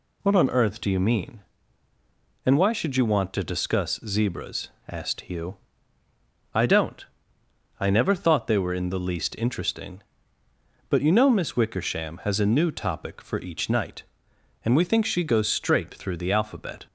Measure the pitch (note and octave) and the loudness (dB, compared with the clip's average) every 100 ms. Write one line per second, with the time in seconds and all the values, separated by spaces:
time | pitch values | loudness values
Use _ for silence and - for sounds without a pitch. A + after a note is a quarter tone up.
0 | _ _ G3 G3 C3+ B2+ A2 - G2+ F#2+ | _ _ 2 4 4 4 2 0 0 2
1 | G2 A#2 - G#2+ _ _ _ _ _ _ | 2 0 -4 -14 _ _ _ _ _ _
2 | _ _ _ _ - C#3 G3 A#3 D#3 C3 | _ _ _ _ 2 4 2 0 -2 0
3 | A2+ G#2 F#2+ - F#2 F2 - G#2 E2+ - | 2 2 0 -4 -4 -4 -2 -2 -2 -6
4 | A2+ G2 G#2 D#2+ B1+ - - _ - E2+ | -4 0 0 -2 -10 -10 -12 _ -10 -8
5 | - - - F2 E2 G2+ _ _ _ _ | -8 -10 -8 -6 -6 -10 _ _ _ _
6 | _ _ _ _ _ A2 A#2+ G3+ C3+ - | _ _ _ _ _ -2 2 2 2 -8
7 | - _ _ _ _ _ _ _ G2 G2+ | -20 _ _ _ _ _ _ _ 2 4
8 | D3 F#3 E3 D3+ - G#2 F2+ F2+ F2+ F#2 | 4 2 2 2 2 0 0 -2 -2 -2
9 | F2+ F2 - - A#2+ - F2 - E2 F2+ | -2 -2 -4 -4 -4 -2 -6 -6 -12 -14
10 | _ _ _ _ _ _ _ _ _ C3+ | _ _ _ _ _ _ _ _ _ 2
11 | C#3+ G3+ C4+ A3 D#3+ - A2 F#2 - E2 | 4 6 6 4 0 0 0 -2 -4 -6
12 | D#2+ D#2+ G#2 G2 G#2 B2 E3+ - G2 D#2+ | -6 -4 -2 2 2 2 0 -2 -4 -4
13 | - - - G#2+ F#2 E2 - A#2 E2 - | -8 -14 -8 -6 -6 -8 -2 -2 -2 -12
14 | - _ _ _ _ _ A2+ C3 F3 A3+ | -20 _ _ _ _ _ 0 2 2 0
15 | G#3 - D#3+ A2+ G#2+ - - C#3 E2 - | 0 -2 0 0 0 -4 0 0 -2 -10
16 | - E2+ F2+ G#2 G#2+ D#2+ - - - | -8 -4 0 0 -2 -10 -12 -14 -16